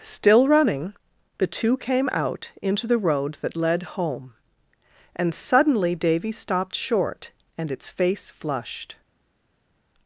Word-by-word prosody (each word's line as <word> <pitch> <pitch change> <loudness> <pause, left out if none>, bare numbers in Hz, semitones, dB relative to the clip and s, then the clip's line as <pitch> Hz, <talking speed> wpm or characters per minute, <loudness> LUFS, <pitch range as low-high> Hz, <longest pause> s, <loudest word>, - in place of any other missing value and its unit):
Still 255 - +5
running, 225 - +3 0.4
the 190 - +2
two 225 +9 0
came 260 0 0
out 465 +1 -3
into 205 +3 -1
the 240 0 +3
road 150 -7 -1
that - - -5
led 165 +1 0
home, 140 -9 -6 0.8
and 175 -1 -1
suddenly 250 - +4
Davy 165 +4 0
stopped 185 -4 -3
short 220 -7 -2 0.3
and 160 -3 -5
its 135 - -7
face 185 +2 -1
flushed. 135 -6 -7
185 Hz, 125 wpm, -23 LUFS, 165-235 Hz, 0.8 s, Still